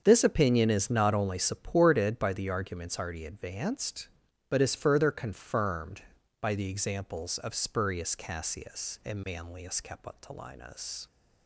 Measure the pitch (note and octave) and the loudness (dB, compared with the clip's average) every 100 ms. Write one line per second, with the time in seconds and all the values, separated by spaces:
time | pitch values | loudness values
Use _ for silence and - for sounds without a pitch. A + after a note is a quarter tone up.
0 | - A#3 A3+ - C3+ A#2+ A2+ G#2 - A#2 | 8 8 6 6 6 6 6 4 2 4
1 | G#2 G#2 G2 F2+ - - - E3+ E3+ C3 | 4 4 0 -2 -4 -4 0 6 6 6
2 | G2+ A#2 G2+ F#2+ F#2+ F#2 G2 F2 E2+ - | 2 0 -2 -2 -2 -4 -4 -8 -8 -6
3 | F2 E2+ D#2 G2 F2+ F#2+ E3+ C#4 - - | -6 -8 -10 -10 -10 -6 -6 -4 -8 -10
4 | - _ _ _ _ C3+ C3+ - D3+ C#3+ | -18 _ _ _ _ 2 2 2 2 4
5 | D3+ - A#2 F#2 - A#2 G2+ E2+ E2 G2 | 2 0 -8 -8 -4 0 0 -2 -8 -14
6 | - _ _ _ A2 G#2 F#2+ G2+ G#2+ G2 | -18 _ _ _ -4 -2 -4 -4 -4 -4
7 | F#2+ E2 F2 - A2+ - - A#2+ G2+ F2 | -6 -8 -6 -8 -6 -6 -4 0 0 -2
8 | D#2+ - - E2 - - - - - - | -4 -6 -6 -6 -6 -8 -12 -10 -10 -10
9 | A#2+ G2+ F#2+ E2+ E2+ F2 F2+ - - - | -8 -8 -8 -8 -10 -12 -8 -8 -8 -14
10 | - - - F2+ B2 C3 - - - - | -14 -16 -16 -14 -14 -16 -16 -14 -12 -12
11 | - _ _ _ | -14 _ _ _